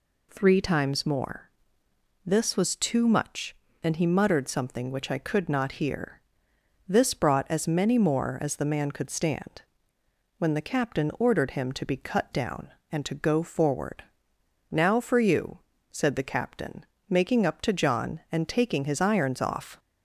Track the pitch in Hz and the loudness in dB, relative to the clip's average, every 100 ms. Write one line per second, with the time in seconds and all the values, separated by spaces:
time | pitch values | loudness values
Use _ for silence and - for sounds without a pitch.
0 | _ _ _ - 190 190 - 160 139 143 | _ _ _ 2 6 6 4 0 2 -2
1 | - 139 - - - _ _ _ _ _ | -2 -2 -4 -10 -16 _ _ _ _ _
2 | _ _ 180 202 233 - 175 - - 233 | _ _ 0 0 2 0 -2 -2 0 2
3 | 233 202 - - - - _ _ 165 160 | 4 2 0 -10 -12 -14 _ _ -4 0
4 | 170 180 208 160 131 - 127 120 127 135 | 2 4 4 2 0 -6 -6 -6 -6 -6
5 | - 131 - 208 170 143 135 - 147 - | -6 -8 -2 -2 0 -2 -2 -4 -4 -4
6 | 87 - _ _ _ _ _ _ - 196 | -10 -14 _ _ _ _ _ _ 2 2
7 | 262 - 156 139 - 160 - 170 208 247 | 2 2 2 2 0 -2 0 2 2 4
8 | 190 131 123 131 147 - 147 151 143 - | 4 2 -2 -4 -6 -2 -2 0 -2 -4
9 | 135 - 170 - - - _ _ _ _ | -8 -2 -2 -2 -8 -18 _ _ _ _
10 | _ _ _ _ 165 151 - 254 233 - | _ _ _ _ 0 0 -2 -2 -2 0
11 | 151 - 240 202 135 - 127 135 - 135 | -2 0 2 2 0 -2 -6 -6 -6 -6
12 | - 202 - - - - - _ _ 156 | -2 -4 -2 -4 -4 -6 -12 _ _ -8
13 | 139 139 156 156 170 - 156 110 65 - | -6 -4 0 0 -2 0 0 0 -8 -12
14 | - _ _ _ _ _ _ 156 175 226 | -20 _ _ _ _ _ _ 0 2 2
15 | - 240 214 131 - - _ _ _ - | 2 2 4 2 0 -14 _ _ _ 0
16 | 151 131 135 127 135 - - - - _ | 0 0 -2 -4 -4 -10 -12 -12 -20 _
17 | _ 180 185 247 175 - - 185 151 117 | _ 0 4 2 2 0 -4 0 0 0
18 | 123 160 _ 165 160 - 240 143 143 143 | -4 -10 _ -4 -2 0 0 0 -2 0
19 | 190 214 135 127 - - - - _ _ | 2 2 0 -2 -4 -4 -10 -20 _ _